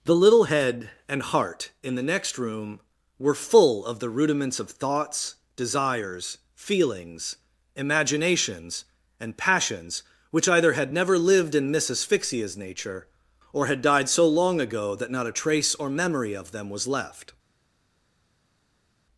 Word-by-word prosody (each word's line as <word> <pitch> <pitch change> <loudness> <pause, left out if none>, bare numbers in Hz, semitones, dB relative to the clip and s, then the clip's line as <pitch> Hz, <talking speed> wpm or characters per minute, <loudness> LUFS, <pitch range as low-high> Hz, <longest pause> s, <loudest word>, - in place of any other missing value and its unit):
The 170 - +5
little 210 +5 +8
head 125 - 0 0.2
and - - -3
heart - - -3
in 130 -1 -5
the 125 - -5
next 165 -2 -2
room 110 -3 -7 0.4
were 145 +2 +1
full 145 - +5
of 115 -1 -7
the 120 - -5
rudiments 140 0 -1
of - - -10
thoughts, 150 +2 -3 0.2
desires, 120 -8 -3 0.2
feelings, 90 - -3 0.4
imaginations, 150 - 0 0.3
and 110 0 -11
passions 155 - 0 0.3
which 165 +2 +2
either 170 -2 +5
had 140 -2 -2
never 185 +2 +2
lived 175 -3 +4
in 140 -1 +1
Miss 155 -3 +1
Asphyxia's 125 - -1
nature, 95 -1 -10 0.4
or 140 -1 -1
had 140 -3 -1
died 145 -2 +4
so 170 +4 +5
long 175 +2 +2
ago 105 -5 -3
that - - -7
not 125 -2 -3
a 115 - -6
trace 155 +1 +1
or 145 -2 -6
memory 140 - -2
of 95 -1 -14
them 105 -3 -11
was 100 -1 -5
left. - - -6
140 Hz, 145 wpm, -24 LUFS, 110-155 Hz, 0.4 s, little